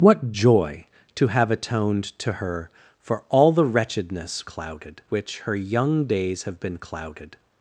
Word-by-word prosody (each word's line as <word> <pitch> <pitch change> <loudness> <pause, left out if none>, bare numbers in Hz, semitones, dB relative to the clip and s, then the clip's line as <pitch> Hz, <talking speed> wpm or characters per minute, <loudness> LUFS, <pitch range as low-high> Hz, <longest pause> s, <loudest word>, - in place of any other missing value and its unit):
"What 180 - +7
joy 100 -8 +3 0.3
to - - +4
have 120 -3 +2
atoned 105 -3 -2
to - - -2
her 85 -3 -7 0.3
for - - -5
all 145 +4 +7
the 165 0 +4
wretchedness 110 - -3
clouded 80 -2 -13
which 105 -1 -4
her 110 - -3
young 120 +10 0
days 95 -5 -2
have 95 -4 -9
been 90 -2 -7
clouded! 80 -2 -13
105 Hz, 150 wpm, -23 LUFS, 85-120 Hz, 0.3 s, What